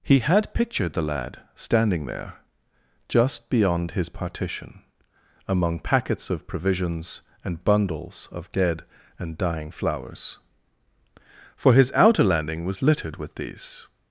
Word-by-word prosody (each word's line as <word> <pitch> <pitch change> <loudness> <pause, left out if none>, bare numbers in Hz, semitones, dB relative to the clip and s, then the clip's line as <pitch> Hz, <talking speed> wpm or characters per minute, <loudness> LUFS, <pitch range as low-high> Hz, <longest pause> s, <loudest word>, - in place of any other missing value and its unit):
He 135 -1 +6
had 185 - +3
pictured 165 - 0
the 80 - -1
lad 70 -4 -4
standing 105 -9 +1
there, 60 - -8 0.7
just 120 +3 +2
beyond 85 -8 +2
his 90 -3 -2
partition, - - -7 0.6
among 85 -3 +1
packets - - 0
of - - -4
provisions 90 -2 -2 0.2
and 85 -3 -6
bundles 105 -2 0
of 85 0 -10
dead 85 -4 0 0.4
and 80 -2 -7
dying 80 -3 -2
flowers. - - -4 1.2
For 130 - +6
his 135 +1 +7
outer 220 +7 +7
landing 80 -3 0
was 95 +1 -4
littered 155 +2 +2
with - - -9
these. - - -5
90 Hz, 130 wpm, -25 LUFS, 85-120 Hz, 1.2 s, his